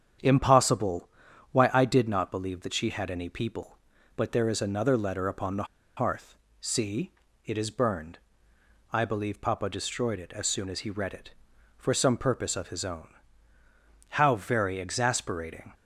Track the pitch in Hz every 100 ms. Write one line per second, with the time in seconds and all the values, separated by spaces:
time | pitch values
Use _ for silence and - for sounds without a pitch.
0 | _ _ 135 131 - 131 - 113 104 87
1 | - _ - - - 131 127 131 131 135
2 | 117 98 90 95 95 90 95 - 113 107
3 | 92 90 87 - 113 92 - - _ _
4 | _ - 113 120 113 107 104 101 117 123
5 | 101 95 95 - 95 98 101 _ _ -
6 | 113 85 - _ _ _ - - 104 107
7 | 185 _ _ _ - 107 110 - 120 90
8 | 80 87 _ _ _ _ _ _ _ 110
9 | 110 107 104 101 - 107 101 95 - -
10 | 120 98 85 104 - - 95 90 110 101
11 | 92 - - - - - - _ - 127
12 | 139 117 135 117 95 98 87 90 98 82
13 | 76 - _ _ _ _ _ _ _ _
14 | - - 147 113 - 120 98 95 90 -
15 | 123 120 - 87 82 - - -